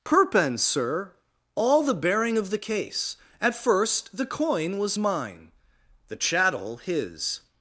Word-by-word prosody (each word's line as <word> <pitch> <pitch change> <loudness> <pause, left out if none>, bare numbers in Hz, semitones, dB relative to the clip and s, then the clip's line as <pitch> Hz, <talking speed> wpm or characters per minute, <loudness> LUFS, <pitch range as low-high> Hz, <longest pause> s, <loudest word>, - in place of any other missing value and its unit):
Perpend, 190 - +4
sir, 180 +9 0 0.4
all 280 +8 +4
the 270 -3 +2
bearing 220 +5 +1
of 210 -3 -1
the 215 - -1
case. 215 +1 -4 0.2
At 235 0 +2
first 220 -1 +1
the 265 +7 -3
coin 240 - -2
was 205 0 -1
mine, 105 - -3 0.6
the - - -10
chattel 180 -9 +1
his. 120 - -4
200 Hz, 135 wpm, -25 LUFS, 165-230 Hz, 0.6 s, Perpend